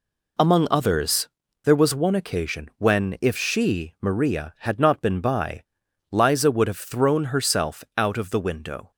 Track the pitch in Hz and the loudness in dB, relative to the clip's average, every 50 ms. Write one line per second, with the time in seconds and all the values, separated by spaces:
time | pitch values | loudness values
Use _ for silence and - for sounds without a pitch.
0 | _ _ _ _ _ _ _ - 160 165 180 170 156 - - 151 139 110 85 76 | _ _ _ _ _ _ _ 2 4 4 6 4 4 2 0 0 2 2 0 0
1 | 73 - - - - _ _ _ _ _ _ _ _ 143 151 143 156 143 143 135 | 0 -2 -2 -4 -4 _ _ _ _ _ _ _ _ 4 6 6 6 2 2 -2
2 | 156 185 196 196 175 - - 90 82 78 - 78 78 - _ _ 98 110 104 101 | -2 0 0 -2 -4 -4 -4 -4 -4 -4 -6 -10 -12 -16 _ _ 2 2 4 4
3 | 98 95 - - - 127 117 - - - - 220 240 185 104 87 80 78 _ _ | 2 -2 -4 0 -2 -2 0 0 -6 -4 -2 0 0 0 0 -2 -6 -10 _ _
4 | - 98 95 107 147 147 113 78 73 78 _ _ - 117 107 104 151 156 143 - | -4 -2 0 0 -2 -2 -2 -4 -6 -10 _ _ -6 -6 -2 2 2 2 2 2
5 | - 107 92 90 90 123 135 113 80 80 78 85 _ _ _ _ _ _ _ _ | -2 -2 -2 0 -2 -2 -2 -2 -4 -6 -8 -14 _ _ _ _ _ _ _ _
6 | _ _ - 104 113 131 147 135 139 151 123 113 110 104 101 - - - - 123 | _ _ 0 2 2 2 2 2 2 2 2 2 0 0 -2 -8 -12 -10 -2 0
7 | 131 139 147 156 151 127 127 139 - - - 104 82 76 - - - _ _ - | 2 2 2 0 -2 -2 -4 -4 -2 0 0 0 -2 -2 -6 -12 -20 _ _ -2
8 | 110 104 98 117 104 92 - 107 87 92 82 78 78 78 71 60 - - _ | -2 0 -2 -4 -6 -2 -4 -2 -2 -2 -4 -4 -8 -10 -12 -12 -12 -16 _